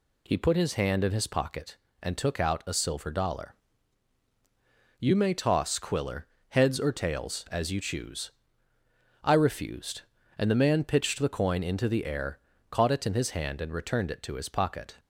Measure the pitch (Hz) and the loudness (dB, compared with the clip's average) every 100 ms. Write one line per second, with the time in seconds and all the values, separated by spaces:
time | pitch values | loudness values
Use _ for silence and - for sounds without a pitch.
0 | _ _ - 101 - 170 170 - 98 95 | _ _ -4 2 4 4 2 2 2 2
1 | 98 107 - 90 71 78 - - _ _ | 2 0 -2 -4 -4 -8 -12 -20 _ _
2 | 87 87 139 - 82 82 - 87 - 73 | -6 -2 -2 0 0 0 -2 -2 -2 -4
3 | 90 82 95 71 - _ _ _ _ _ | -4 -2 -2 -4 -10 _ _ _ _ _
4 | _ _ _ _ _ _ _ _ _ _ | _ _ _ _ _ _ _ _ _ _
5 | 123 190 196 180 - 87 - - - 85 | 2 4 4 2 4 4 2 -4 -2 -2
6 | 69 65 - _ _ 131 131 131 147 - | -2 -8 -12 _ _ 4 4 4 -2 0
7 | 87 71 62 - - 85 85 98 - 78 | -2 -2 -6 -10 -6 -4 -2 -2 -4 -6
8 | 58 - - _ _ _ _ _ _ _ | -8 -10 -12 _ _ _ _ _ _ _
9 | _ _ - 156 151 - 53 60 - - | _ _ 4 6 4 0 -8 -8 -10 -12
10 | _ _ _ - 104 110 143 156 - 147 | _ _ _ -2 2 4 4 4 2 0
11 | - - 139 - 95 90 87 95 120 113 | 0 -2 -2 2 2 2 0 0 0 0
12 | - 71 69 71 _ _ _ - 117 139 | -2 -4 -4 -8 _ _ _ 2 2 2
13 | 110 98 127 90 71 71 80 80 - 123 | 0 -2 -2 -2 -4 -4 -6 -6 -2 -2
14 | 87 - - 67 - - 92 - - - | -2 -6 -8 -8 -4 -2 -2 -2 -14 -20